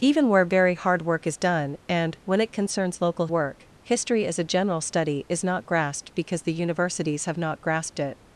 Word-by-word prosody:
Even 285 -1 +6
where 190 -3 +7
very 185 0 +5
hard 180 0 +1
work 165 0 -1
is 160 - -2
done, 160 -5 0
and, 165 -2 0
when 190 +2 +2
it 225 0 0
concerns 195 -4 -2
local 170 -1 +1
work, 160 -5 -2
history 240 -2 +1
as 165 - -2
a 175 - 0
general 180 0 +1
study 155 -3 -1
is 175 +1 -2
not 185 -1 -1
grasped 160 -5 -1
because 175 -1 -3
the 165 - -1
universities 170 -2 -1
have 165 -2 -4
not 160 -2 -3
grasped 160 0 -2
it. 140 -2 -4
170 Hz, 200 wpm, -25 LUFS, 160-185 Hz, -, where